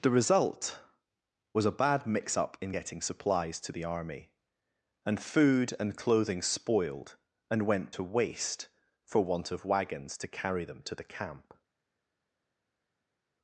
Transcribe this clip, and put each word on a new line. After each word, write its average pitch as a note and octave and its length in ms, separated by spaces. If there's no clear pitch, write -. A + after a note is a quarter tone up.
The C3+ 80
result B2+ 720
was G#2+ 140
a G2+ 40
bad C#3 360
mix G#2+ 280
up E2+ 240
in F#2+ 140
getting F2 320
supplies E2+ 600
to - 100
the E2 120
army, E2 460
and G#2 160
food C3+ 600
and G#2 160
clothing G#2+ 440
spoiled E2+ 760
and A2 160
went G2+ 280
to F#2+ 120
waste - 640
for G#2+ 160
want F2 280
of F2 120
wagons F#2 540
to - 100
carry F#2 380
them - 160
to - 140
the - 100
camp. - 520